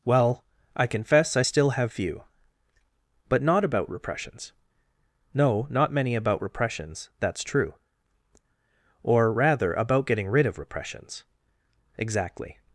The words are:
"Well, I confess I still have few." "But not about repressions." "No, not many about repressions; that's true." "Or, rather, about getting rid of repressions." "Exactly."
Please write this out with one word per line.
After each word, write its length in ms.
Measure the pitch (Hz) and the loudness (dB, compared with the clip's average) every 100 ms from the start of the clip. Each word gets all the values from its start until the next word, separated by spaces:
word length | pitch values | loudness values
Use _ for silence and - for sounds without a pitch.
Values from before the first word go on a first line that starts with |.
"Well, 400 | - 127 120 123 _ _ _ | 2 2 2 0 _ _ _
I 120 | - 120 | -4 -2
confess 500 | 107 113 151 160 127 | -2 2 2 4 0
I 60 | |
still 300 | 127 - 139 | 2 2 2
have 200 | 127 120 | 2 -4
few." 360 | - 90 - - _ _ _ _ _ _ _ _ _ _ | -2 -4 -4 -16 _ _ _ _ _ _ _ _ _ _
"But 140 | 131 | 0
not 220 | 143 190 | 2 2
about 240 | 196 110 - | 2 -2 -2
repressions." 600 | 90 - 73 - - - _ _ _ _ _ _ _ _ | -6 -8 -8 -10 -14 -20 _ _ _ _ _ _ _ _
"No, 320 | 135 143 104 139 | 2 2 2 0
not 220 | 127 143 | 0 2
many 220 | 143 131 | 2 0
about 280 | 117 110 98 | 0 0 0
repressions; 680 | 98 - 117 - 78 80 - _ | -4 -4 -4 -4 -10 -14 -18 _
that's 240 | 98 - | -4 -4
true." 300 | - 143 90 - _ _ _ _ _ _ _ _ _ _ _ _ | -4 -2 -2 -8 _ _ _ _ _ _ _ _ _ _ _ _
"Or, 300 | - 117 113 | 2 4 4
rather, 400 | 110 147 139 92 | 2 2 2 0
about 320 | 85 113 131 135 | 0 0 0 2
getting 220 | 110 95 | -2 0
rid 180 | 127 131 | 0 0
of 120 | - | -2
repressions." 680 | 71 - - - - - _ _ _ _ _ _ _ - | -10 -10 -10 -14 -16 -20 _ _ _ _ _ _ _ -8
"Exactly." 600 | 110 107 87 - 60 - _ | -4 -2 -4 -8 -14 -14 _